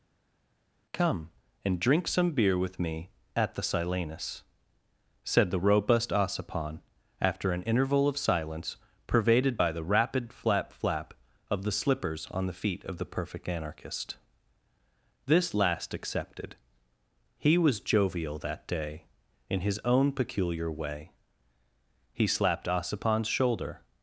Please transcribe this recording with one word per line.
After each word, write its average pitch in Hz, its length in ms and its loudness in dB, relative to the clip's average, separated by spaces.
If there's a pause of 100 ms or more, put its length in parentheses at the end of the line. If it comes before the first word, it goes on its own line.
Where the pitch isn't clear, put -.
(920)
"Come 107 380 -2 (320)
and 92 160 0
drink 151 280 2
some 180 260 2
beer 101 240 2
with 90 220 -2
me 82 320 -4 (260)
at 113 180 0
the - 80 -4
Silenus," 87 800 -4 (800)
said 98 280 2
the 90 100 0
robust 104 500 4
Ossipon 80 720 -2 (400)
after 92 320 0
an 87 100 -2
interval 135 460 2
of 139 80 -2
silence 80 600 -2 (300)
pervaded 117 520 4
by 85 160 2
the 82 120 -4
rapid 117 480 0
flap, - 400 -2
flap 80 420 -4 (360)
of 98 140 -2
the 101 80 0
slippers 87 560 -2
on 95 180 -2
the 90 80 -2
feet 95 300 -4
of 87 140 -6
the 90 80 -4
Perfect - 420 -6
Anarchist. - 720 -8 (1080)
This 175 280 2
last 92 400 0
accepted. - 640 -6 (840)
He 160 200 4
was 147 220 4
jovial 85 600 2
that 76 280 -6
day 78 380 -4 (440)
in 92 120 0
his 101 220 -2
own 135 280 4
peculiar 87 580 -2
way. 76 420 -6 (1000)
He 107 140 2
slapped 90 400 0
Ossipon's 110 600 0
shoulder. 107 540 -2 (220)